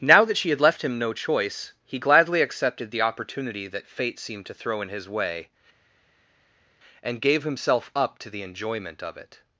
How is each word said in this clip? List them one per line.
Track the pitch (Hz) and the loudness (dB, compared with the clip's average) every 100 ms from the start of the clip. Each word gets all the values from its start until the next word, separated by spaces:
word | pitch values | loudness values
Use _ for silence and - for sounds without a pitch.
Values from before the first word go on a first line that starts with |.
Now | 135 175 | 10 8
that | 220 202 | 8 0
she | 175 | -2
had | 139 | 4
left | 151 - | 4 4
him | 139 120 | -6 -2
no | 117 | -4
choice, | 110 - 139 101 - - _ | -4 -2 0 0 -6 -16 _
he | _ 131 | _ -4
gladly | 151 147 170 170 | 6 6 6 2
accepted | 143 - 131 - 113 | 0 0 -2 -2 -6
the | 113 | 0
opportunity | 113 113 113 - 131 101 98 | 0 -2 -8 -6 -6 -6 -8
that | 98 | -10
fate | - - 123 - | -10 -6 -6 -6
seemed | - 107 95 | -12 -12 -12
to | |
throw | 104 120 107 | -8 -6 -4
in | 98 | -4
his | 101 92 | -8 -6
way, | 107 92 85 - _ _ _ _ _ _ _ _ _ _ _ _ _ - _ | -4 -2 -4 -12 _ _ _ _ _ _ _ _ _ _ _ _ _ -20 _
and | 120 120 | -8 0
gave | 139 151 | 0 2
himself | 147 131 - 123 - | -2 -4 0 0 0
up | 139 131 _ | -2 -2 _
to | 113 | -14
the | 101 | -12
enjoyment | 95 90 107 113 90 78 | -12 -8 -6 -6 -8 -10
of | 85 - | -12 -12
it. | - - _ | -20 -20 _